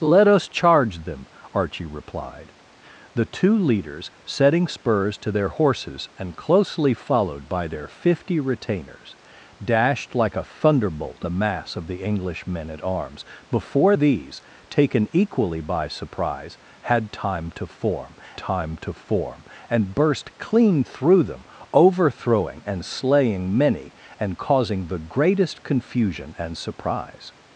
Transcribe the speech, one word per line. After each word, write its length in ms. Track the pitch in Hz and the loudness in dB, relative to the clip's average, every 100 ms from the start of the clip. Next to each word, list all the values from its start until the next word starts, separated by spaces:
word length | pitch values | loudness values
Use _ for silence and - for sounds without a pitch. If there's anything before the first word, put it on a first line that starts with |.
"Let 240 | 156 180 208 | 6 6 8
us 220 | 202 - | 6 2
charge 540 | - 175 160 120 85 | 2 4 6 4 -2
them," 240 | 80 71 - - - | -10 -10 -14 -20 -6
Archie 320 | 104 87 - | -2 -2 -4
replied. 680 | 82 76 - 85 65 67 76 - - - - - - | -10 -10 -10 -10 -10 -14 -20 -20 -20 -20 -20 -20 -8
The 120 | 117 | -4
two 300 | 113 - 190 | -4 0 2
leaders, 540 | 220 170 107 73 73 - - | 4 2 0 -2 -12 -16 -18
setting 420 | - - 139 165 180 | -14 2 4 4 0
spurs 480 | - 127 104 98 104 | -2 0 2 0 -4
to 120 | 113 | -4
their 180 | 101 98 | -2 -2
horses, 600 | - 151 127 - 67 - - | 2 2 2 -6 -12 -14 -12
and 180 | 95 | -12
closely 600 | 82 - 185 202 - 143 | -10 2 2 2 0 0
followed 520 | 113 - 127 95 71 71 | 0 0 0 0 -4 -6
by 200 | 90 85 | -6 -4
their 200 | 78 73 | -8 -12
fifty 520 | - 170 170 - 170 | -2 0 0 -2 -2
retainers, 760 | 135 120 - 98 71 - - - - - - - | -2 -4 -4 -6 -6 -20 -20 -20 -20 -20 -20 -10
dashed 520 | 101 113 127 139 - | 0 2 2 0 -4
like 200 | 123 110 | 0 0
a 80 | - | -2
thunderbolt 800 | - - 156 147 104 78 71 - | -10 2 4 4 0 -4 -8 -6
the 80 | 87 | -4
mass 460 | 87 104 90 - | -2 -2 -2 -8
of 100 | 101 | -10
the 160 | 82 90 | -8 -6
English 460 | 107 104 92 85 - | -4 -2 -4 -6 -6
men 240 | 85 78 | -8 -8
at 120 | 78 | -8
arms, 400 | 92 92 69 71 - - - | -4 -4 -6 -12 -20 -20 -4
before 440 | 120 - 139 185 | -4 0 2 2
these, 480 | 196 147 104 69 - - - - | 4 2 2 -4 -18 -20 -20 -4
taken 380 | - 143 123 104 | 0 2 2 2
equally 500 | 170 208 - 98 82 | 2 2 0 -2 -2
by 280 | 78 85 76 | -4 -4 -4
surprise, 680 | - 80 - 82 71 78 - - - | -8 -12 -4 -4 -4 -12 -18 -20 -18
had 280 | - 120 110 | 0 0 0
time 400 | - 104 90 82 - | -6 -4 -4 -6 -8
to 100 | 90 | -12
form 480 | - 110 80 - - - | -4 -4 -4 -8 -18 -20
time 420 | - - 95 80 80 | -12 -4 -4 -4 -6
to 100 | - | -8
form, 500 | 85 - 104 69 - - - - | -10 -2 -2 -2 -10 -20 -20 -2
and 240 | 117 95 | 0 0
burst 460 | 95 156 143 - - | 2 2 0 -6 -16
clean 460 | - 226 220 165 | 0 4 4 4
through 400 | 123 - 156 190 | 0 0 4 4
them, 200 | 107 65 - - - | 4 -4 -14 -20 2
overthrowing 920 | 139 180 180 160 - 123 110 80 71 | 6 6 6 0 0 2 2 2 -6
and 200 | 104 95 | -6 -6
slaying 720 | 85 - 127 143 127 95 92 110 | -6 -4 2 4 4 0 0 2
many, 360 | 143 85 67 - - - | 2 0 -6 -20 -20 -6
and 180 | 101 90 | -6 -4
causing 480 | - 135 110 98 85 | 0 0 2 -4 -4
the 120 | 90 | -6
greatest 680 | 80 131 160 196 175 - | -4 0 2 2 -2 -4
confusion 680 | - 135 - 123 107 80 71 - | -2 -2 0 0 0 -2 -12 -8
and 180 | 82 82 | -8 -6
surprise. 760 | - - - 113 - - - - - | -10 -6 -6 -4 -8 -16 -20 -20 -20